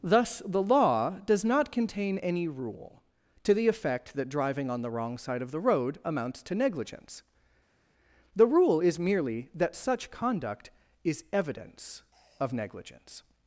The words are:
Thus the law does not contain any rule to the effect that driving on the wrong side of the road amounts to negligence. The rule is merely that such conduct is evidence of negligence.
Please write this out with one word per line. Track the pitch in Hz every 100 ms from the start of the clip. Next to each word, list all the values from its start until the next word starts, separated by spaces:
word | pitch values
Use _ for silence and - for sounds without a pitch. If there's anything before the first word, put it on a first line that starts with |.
Thus | 175 220 240 -
the | 202 190
law | 196 277 202 113 123 190
does | - 208
not | 220 277 294
contain | 247 226 202 202 190
any | 180 175 165
rule | 131 117 - - - _ _ _ _
to | -
the | 202 226
effect | 220 151 123 -
that | 143 131
driving | 147 139 139 135
on | 123
the | 120
wrong | 117 117 120
side | - 123
of | 123
the | 151
road | 233 175 123 151
amounts | - 147 120 -
to | -
negligence. | 190 269 165 110 - - - _ _ _ _ _ _ _ _ _ _ _
The | 190 226
rule | 320 349 160
is | 175 165
merely | 175 196 135 113 127
that | 156 175
such | - - 254 -
conduct | - 240 208 120 104 - _ _ _
is | 170 151 -
evidence | 202 160 120 - - - - _ _ _ _
of | 135
negligence. | 123 104 98 - 64 - - _ _